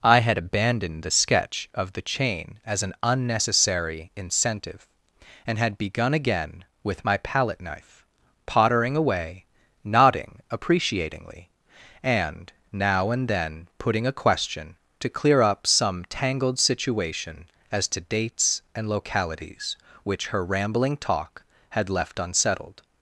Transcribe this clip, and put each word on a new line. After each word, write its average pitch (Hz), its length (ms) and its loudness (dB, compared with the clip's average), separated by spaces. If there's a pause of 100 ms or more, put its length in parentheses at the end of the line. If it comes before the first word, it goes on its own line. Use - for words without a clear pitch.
I 117 180 8
had 113 180 2
abandoned 92 640 -2
the 78 80 -4
sketch - 640 2
of 95 180 -4
the - 80 -6
chain 104 640 -4
as 104 180 -2
an 95 120 -4 (100)
unnecessary 107 1080 0
incentive, 101 760 -4 (560)
and 113 140 -2
had 113 180 2
begun 117 380 0
again 87 500 -2 (200)
with 101 200 -4
my 101 140 2
palette 127 420 0
knife, 85 440 -12 (420)
pottering 117 500 4
away, 92 500 -2 (380)
nodding 117 680 4
appreciatingly, 90 960 -2 (540)
and 87 480 -2 (200)
now 98 380 2
and 123 180 -2
then 82 420 -2 (100)
putting 113 260 0
a 135 60 0
question - 640 -2 (240)
to 120 100 -4
clear 147 320 4
up 104 240 2
some 92 380 0
tangled 131 560 -2
situation 87 840 -2 (260)
as 101 160 0
to - 120 -4
dates - 600 -2 (140)
and 110 120 -4
localities 92 880 -4 (280)
which 98 240 -2
her 95 180 -2
rambling 110 500 0
talk - 480 -4 (260)
had 104 200 -2
left 90 300 -2
unsettled. 90 640 -2 (180)